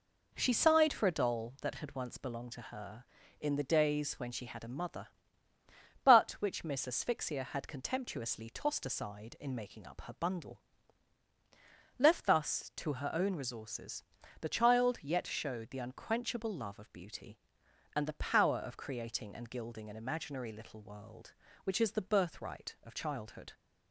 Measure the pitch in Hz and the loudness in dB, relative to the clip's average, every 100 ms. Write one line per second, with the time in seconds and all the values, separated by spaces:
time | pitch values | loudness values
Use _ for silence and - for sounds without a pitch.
0 | _ _ _ - - 233 320 320 311 - | _ _ _ -2 0 6 6 8 6 4
1 | 196 156 123 117 113 135 139 - - 135 | 2 4 2 2 -4 -4 -6 -4 -8 -6
2 | 123 - 127 117 123 117 110 110 98 110 | -6 -6 -8 -6 -8 -10 -10 -8 -8 -10
3 | - - - - 151 143 139 160 151 147 | -16 -20 -20 -4 0 0 4 4 4 2
4 | 147 - 120 - 120 117 117 135 175 - | -2 -4 -6 -6 -8 -8 -6 -4 -4 -6
5 | 104 _ _ _ _ _ _ - - - | -12 _ _ _ _ _ _ -20 -20 4
6 | - 233 - - 202 - 160 135 - - | 10 10 10 -2 -2 -2 -4 -2 -2 -4
7 | - 233 - 143 127 143 - 135 - 269 | -2 -2 -2 -4 -2 -4 -4 -8 -2 -4
8 | 247 - 117 - 113 - 294 - 127 - | -2 -6 -4 -6 -8 -2 -2 -2 -4 -4
9 | 107 104 113 - 143 123 104 113 80 - | -4 -6 -12 -8 -4 -4 -6 -10 -12 -10
10 | - - 175 185 104 104 _ _ _ _ | -10 -4 -2 -2 -6 -14 _ _ _ _
11 | _ _ _ _ _ - - - - - | _ _ _ _ _ -20 -20 -20 -20 6
12 | 277 349 - 160 151 - - - 160 127 | 6 6 4 4 4 -6 -8 -6 -4 -2
13 | 143 165 196 175 127 120 110 - 113 - | -2 0 0 0 -4 -6 -10 -10 -8 -12
14 | _ _ - - 160 - 240 247 247 240 | _ _ -20 -8 -4 4 6 6 4 0
15 | 143 170 - - 143 120 113 131 123 - | 0 0 0 -4 -4 -4 -4 -6 -6 -8
16 | - 233 240 226 220 175 107 101 107 90 | -2 -2 0 -4 -4 -4 -6 -8 -14 -14
17 | 98 - - 104 _ _ _ _ _ - | -12 -12 -12 -16 _ _ _ _ _ -2
18 | 147 - - 226 175 120 120 - - 123 | -2 -2 2 6 6 4 -2 -8 -6 -6
19 | 117 - 107 - 120 127 117 110 107 107 | -4 -6 -8 -8 -6 -6 -6 -8 -8 -6
20 | 117 156 - 135 120 107 - 110 107 104 | -4 -4 -4 -6 -6 -8 -12 -14 -12 -12
21 | 107 98 - _ - - - 180 220 - | -12 -14 -16 _ -20 -6 -4 2 2 2
22 | 185 202 175 - 98 - - - - - | 2 4 4 -2 -8 -8 -12 -14 -12 -6
23 | 151 135 107 - - - _ _ _ | -4 -4 -8 -12 -14 -18 _ _ _